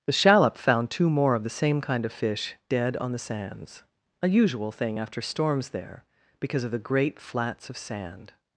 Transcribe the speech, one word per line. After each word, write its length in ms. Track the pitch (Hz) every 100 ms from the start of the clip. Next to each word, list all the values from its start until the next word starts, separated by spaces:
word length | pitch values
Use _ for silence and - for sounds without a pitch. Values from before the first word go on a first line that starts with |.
The 60 | -
shallop 460 | - 196 208 127 -
found 320 | - 117 117
two 200 | - 170
more 260 | 147 139
of 80 | 117
the 60 | 110
same 300 | - 151 147
kind 260 | 139 123
of 60 | 113
fish 440 | - 110 104 - - _
dead 280 | 127 123 123
on 140 | 123
the 80 | 120
sands, 680 | - 107 95 101 - - _ _ _ _
a 80 | 185
usual 420 | 208 208 123 107
thing 280 | - 117 110
after 240 | 110 -
storms 480 | - - 156 139 123
there, 360 | 98 85 - _ _ _ _
because 240 | 139 143
of 80 | 120
the 60 | 117
great 420 | 104 135 147 -
flats 500 | - 120 120 - -
of 80 | 123
sand. 560 | - 104 90 95 - _ _